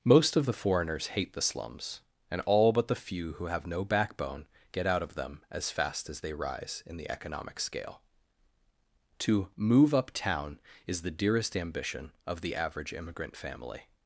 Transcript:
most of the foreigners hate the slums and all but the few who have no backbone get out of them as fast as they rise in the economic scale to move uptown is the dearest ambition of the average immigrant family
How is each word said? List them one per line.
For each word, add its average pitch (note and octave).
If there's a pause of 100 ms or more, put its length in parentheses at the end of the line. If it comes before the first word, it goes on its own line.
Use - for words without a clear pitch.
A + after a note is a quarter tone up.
most D3
of D3
the A#2+
foreigners E2+
hate -
the D#2+
slums - (300)
and F2
all G#2+
but A#2
the B2+
few E2+
who E2+
have E2
no E2+
backbone D#2+ (240)
get F2+
out F2+
of D2
them C#2+ (100)
as -
fast -
as D2+
they D#2
rise C#2+
in E2
the E2
economic -
scale - (1160)
to G#2
move C3
uptown D2+ (280)
is F2+
the F2
dearest G#2+
ambition D#2 (160)
of F2
the E2
average D#2
immigrant D#2+
family B1 (180)